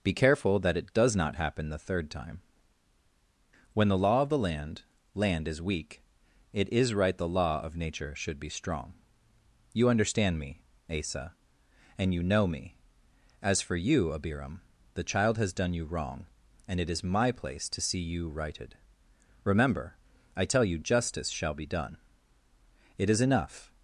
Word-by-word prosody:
Be 95 - +2
careful 130 -7 +5
that 90 -2 +2
it 85 - -6
does 115 0 +5
not 80 -7 0
happen 75 -1 -4
the 75 - -7
third 85 -2 -4
time. - - -12 1.3
When 105 -1 +4
the 95 -1 +4
law 100 +8 +5
of 140 - -4
the 155 - +3
land 80 - -4 0.3
land 95 -6 0
is 80 0 -5
weak, 85 -3 -4 0.5
it 100 -1 -1
is 120 0 +4
right 95 -2 +2
the 85 - -2
law 85 -3 +1
of 80 0 -10
nature 80 -3 -6
should 80 -4 -6
be 75 - -9
strong. - - -6 0.8
You 120 +2 +5
understand 105 -6 +3
me, 70 -3 -11 0.3
Asa; 75 -2 -5 0.6
and 95 -2 +1
you 85 -1 -2
know 105 +2 +4
me. 70 -7 -7 0.6
As - - +3
for - - -3
you, 85 - +3
Abiram, 75 +2 -8 0.3
the - - -4
child 110 +3 +2
has 105 -6 0
done 90 -2 -1
you 85 -1 -5
wrong, 80 -4 -6 0.4
and 90 - -3
it 90 - -2
is 85 -1 -2
my 105 +7 +3
place - - -7
to - - -4
see 95 - +1
you 85 0 -5
righted. 75 -1 -9 0.7
Remember; 110 +2 +3 0.4
I - - +1
tell 130 -3 +4
you 85 -5 -2
justice 120 +9 +1
shall - - -2
be - - -9
done; - - -5 1.0
it 95 +2 0
is 110 +1 +5
enough. 130 0 +1
90 Hz, 170 wpm, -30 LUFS, 80-105 Hz, 1.3 s, careful